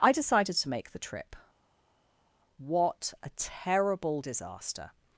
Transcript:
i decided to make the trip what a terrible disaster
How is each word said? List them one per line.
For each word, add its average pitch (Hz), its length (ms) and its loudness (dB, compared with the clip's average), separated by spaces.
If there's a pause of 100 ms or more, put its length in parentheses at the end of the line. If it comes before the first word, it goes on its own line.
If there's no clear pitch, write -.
i 254 80 8
decided 208 460 2
to - 120 0
make 123 220 -2
the - 80 -14
trip - 360 -10 (1200)
what 170 540 0 (100)
a 143 140 -10
terrible 185 840 0
disaster 92 720 -8 (240)